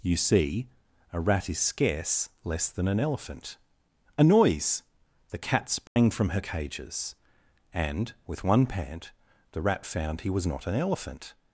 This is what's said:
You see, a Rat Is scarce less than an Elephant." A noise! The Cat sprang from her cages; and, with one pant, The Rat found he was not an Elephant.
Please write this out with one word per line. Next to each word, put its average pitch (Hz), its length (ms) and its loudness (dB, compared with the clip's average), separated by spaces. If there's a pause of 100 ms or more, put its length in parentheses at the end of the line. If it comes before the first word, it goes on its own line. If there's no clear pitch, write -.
You 87 160 2
see, 92 500 2 (460)
a 87 60 -2
Rat 95 300 2
Is 85 100 -4
scarce - 680 -2 (140)
less 80 260 -4
than 92 180 -2
an 98 120 0
Elephant." - 580 -6 (600)
A 151 60 6
noise! 156 600 6 (460)
The - 80 -8
Cat - 320 -2
sprang - 400 2
from 101 200 0
her 92 120 -2
cages; - 760 -8 (580)
and, 85 400 -2 (120)
with 80 180 -8
one 110 220 6
pant, 82 460 -8 (400)
The - 100 -6
Rat 98 240 0
found 78 360 -4
he 98 80 -4
was 92 180 -2
not 71 200 -4
an 92 80 -2
Elephant. 156 580 -6 (200)